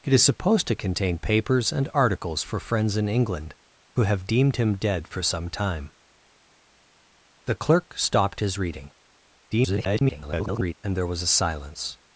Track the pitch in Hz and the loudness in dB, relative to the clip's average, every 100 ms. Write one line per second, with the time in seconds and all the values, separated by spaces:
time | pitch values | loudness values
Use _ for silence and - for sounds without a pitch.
0 | - 131 - - 185 220 - 117 92 90 | 4 4 4 2 2 2 2 -2 -2 0
1 | 95 85 - 107 - 131 113 147 139 147 | 0 0 2 0 2 0 0 -2 0 2
2 | 123 101 87 78 - 101 - 110 107 104 | 2 2 -4 -6 -4 -6 -2 0 0 0
3 | 104 117 113 82 78 - _ _ _ - | 0 0 0 -2 -6 -16 _ _ _ 0
4 | 101 98 95 117 139 127 110 98 107 90 | 2 0 2 2 4 2 0 0 0 -2
5 | 80 95 87 85 85 - 101 80 69 _ | -4 -4 -4 -2 -6 -4 -2 -2 -8 _
6 | _ _ _ _ _ _ _ _ _ _ | _ _ _ _ _ _ _ _ _ _
7 | _ _ _ _ - 110 - 170 - - | _ _ _ _ -4 -2 4 2 2 -4
8 | - 117 98 - 104 92 90 71 71 _ | 0 2 2 0 -4 -2 -4 -4 -14 _
9 | _ _ _ _ _ 110 123 98 95 104 | _ _ _ _ _ 0 2 0 0 2
10 | 135 73 71 78 - 101 90 - 104 92 | 2 0 -4 -4 -2 -2 -2 -2 -2 -2
11 | 87 85 87 - 85 76 71 80 - - | -2 -2 0 0 0 -2 -10 -10 -10 -12
12 | _ | _